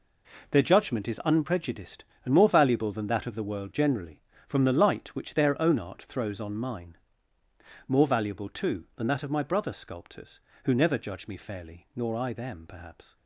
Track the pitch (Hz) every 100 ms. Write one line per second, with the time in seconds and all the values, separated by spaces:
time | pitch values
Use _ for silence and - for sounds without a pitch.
0 | _ _ _ - - 143 - 190 - 226
1 | - 107 - 160 147 180 143 110 90 -
2 | - _ - 147 208 170 139 117 110 101
3 | 104 113 123 110 104 101 98 - 147 117
4 | 85 76 _ _ _ 139 131 131 196 117
5 | - - - - 147 143 165 135 87 -
6 | - 131 110 101 104 104 127 101 85 80
7 | _ _ _ _ _ _ - - - 131
8 | 147 120 104 95 101 - 185 98 - -
9 | 113 139 139 151 143 190 185 - - 87
10 | - - - - _ _ - 123 165 131
11 | - 95 - 95 - 95 82 87 _ 120
12 | 117 113 127 117 127 87 80 90 85 -
13 | - _